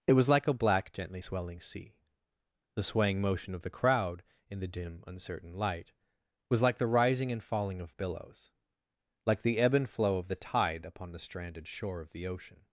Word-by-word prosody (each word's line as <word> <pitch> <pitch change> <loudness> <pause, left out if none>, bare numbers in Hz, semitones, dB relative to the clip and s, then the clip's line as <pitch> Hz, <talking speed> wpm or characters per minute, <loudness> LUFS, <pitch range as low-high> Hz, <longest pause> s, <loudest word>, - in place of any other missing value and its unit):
It - - +9
was 130 0 +6
like 145 +1 +6
a 145 - +5
black, 110 -6 +2
gently 95 -1 -8
swelling 90 -2 -7
sea. - - -12 0.7
The 105 - -1
swaying 100 -2 +2
motion 95 -1 -1
of 85 - -9
the 90 - -6
crowd, 95 -8 +2 0.3
in 100 - -8
the 95 - -4
dim 85 -1 -9
uncertain 90 -1 -10
light, 100 -4 -3 0.6
was 120 0 +3
like 125 -3 +5
the 120 - +1
rising 125 +2 +4
and 115 -3 -4
falling 100 -4 -3
of 85 -2 -12
billows - - -8 0.8
like 110 -3 +3
the 115 -1 +2
ebb 125 +3 +6
and 140 -2 +4
flow 100 -3 +1
of 90 -1 -5
the 95 - -3
tide 80 -2 0
upon 90 -2 -12
the 85 - -12
stranded 85 -1 -10
shore 95 -5 -6
of 80 +1 -16
the 85 +3 -7
ocean. 90 0 -10
95 Hz, 200 wpm, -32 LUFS, 90-115 Hz, 0.8 s, It